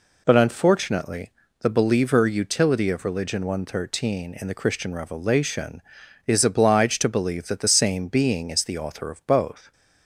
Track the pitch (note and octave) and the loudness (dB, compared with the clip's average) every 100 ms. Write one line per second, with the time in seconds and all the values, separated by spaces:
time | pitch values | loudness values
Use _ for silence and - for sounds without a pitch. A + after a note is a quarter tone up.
0 | _ _ - A#2+ A#2 - F3 G3 - F#2+ | _ _ 4 6 4 2 2 2 0 -4
1 | F2 F2 F#2 _ _ _ A#2 A2 A2 A#2+ | -4 -10 -12 _ _ _ 0 2 2 2
2 | B2+ C3 A2 G#2 G2 - D#3+ B2 G2 F2 | 4 2 2 0 -4 0 2 2 0 -2
3 | G2+ F#2 F#2 G#2 F#2 F#2+ F2+ F#2+ F2+ - | -4 -4 -4 -4 -4 -4 -4 -6 -6 -4
4 | A#2 G2 F2 - F#2+ F#2+ - - F#2 E2+ | -4 -4 -8 -10 -8 -2 -4 -4 -8 -8
5 | D#2+ D#2+ F#2 C3+ D3 - D2+ - _ - | -8 -6 0 0 0 -6 -10 -14 _ -20
6 | - - - A2 A#2+ F#2+ A2 G#2+ A2+ - | -20 -10 0 2 2 4 6 6 4 0
7 | B2 G#2+ F#2 E2+ - G2 G#2 - G#2+ F#2 | 0 0 -2 -4 -6 -4 2 2 2 0
8 | F2+ C3+ C3+ F2+ E2+ D#2+ - E2+ D#2 - | -2 0 0 -2 -2 -4 -4 -6 -8 -8
9 | D2+ D#2+ - C3+ D#2+ - - _ _ _ | -12 -12 0 0 0 -10 -20 _ _ _